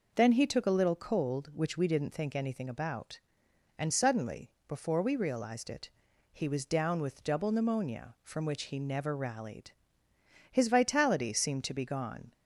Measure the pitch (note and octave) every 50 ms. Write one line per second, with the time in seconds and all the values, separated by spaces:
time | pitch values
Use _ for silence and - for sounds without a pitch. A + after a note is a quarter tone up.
0 | _ _ _ - A#3 B3 A#3 A#3+ C#4+ C#4+ - B3 - G3 F#3+ F#3 F#3+ F3 E3+ -
1 | - - A3+ G3 C#3 B2 B2+ C#3 D3 D#3 D3 - D#3+ D3+ - E3 F3+ E3+ D#3+ D3
2 | C#3+ C3+ - - D#3 C#3 - C#3+ C#3 C3+ B2+ - B2+ C3 A#2+ A#2+ D#3 E3 C3+ G#2+
3 | - _ - - _ _ _ _ _ _ _ _ _ _ _ - - D#3+ - -
4 | B3 F3+ B3+ G#3+ C3 A2 D2+ - - - _ _ _ - D3+ - - E3 D#3+ E3
5 | F#3 B3 C#4+ C4 G3+ D3+ B2+ A#2 A2+ A2 A2+ A2+ - - - - - - _ _
6 | _ _ _ _ _ _ _ - D#3+ C#3+ C#3+ C#3+ C#3 _ E3+ D#3+ D#3 E3 F3 E3+
7 | D3 C3+ - - _ - D3 D3+ G3 G#3+ A3 A3+ A3+ A3+ A3+ A3 G3 C3+ A2+ -
8 | - - - _ _ - - D#3+ D#3 D#3 D3 - - - C#3 C#3 C#3 C#3 C3+ C#3
9 | C#3 D3+ D3 C#3 C3+ B2 A2+ A2 A2 A2 G#2 - - - _ _ _ _ _ _
10 | _ _ _ _ _ _ _ - - _ - C4 B3+ A3 A#3 B3 B3+ - - D4
11 | D4+ C4+ G3 C3+ B2 A#2 G#2+ - - D3+ C#3 C3+ - - C3+ C3+ C3 B2+ C#3+ C3+
12 | B2+ A2 - - B2+ B2 _ _ _